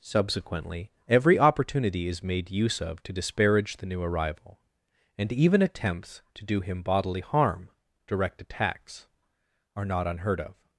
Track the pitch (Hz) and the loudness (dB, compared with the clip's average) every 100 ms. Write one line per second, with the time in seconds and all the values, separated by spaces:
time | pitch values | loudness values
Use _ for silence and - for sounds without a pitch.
0 | - 107 104 101 - 85 82 87 98 _ | 0 0 0 -4 -4 -8 -6 -10 -10 _
1 | - 123 147 180 147 - 135 143 113 92 | 2 4 6 6 6 4 -2 0 0 0
2 | 87 87 92 92 90 95 117 - 85 90 | -4 -4 -4 -4 -2 0 0 0 -6 -8
3 | - 92 - - 104 104 101 - 95 90 | -8 -8 -6 2 4 4 2 -10 -8 -4
4 | 87 85 80 76 - - _ _ _ _ | -2 -2 -2 -6 -16 -20 _ _ _ _
5 | _ - 107 120 170 196 196 - 98 87 | _ -6 -4 2 4 4 2 0 -4 -4
6 | - - _ - 101 101 92 90 90 95 | -10 -20 _ -18 -4 -2 -2 -6 0 0
7 | 92 92 - 151 127 82 90 _ _ _ | 0 -6 -2 2 2 0 -12 _ _ _
8 | _ 98 92 - - - 104 - - - | _ -2 -2 -4 -18 -4 -4 -4 -18 -20
9 | _ _ _ _ _ _ _ - 101 90 | _ _ _ _ _ _ _ -8 -4 -2
10 | 87 82 101 90 78 - _ | -2 -4 -4 -4 -6 -14 _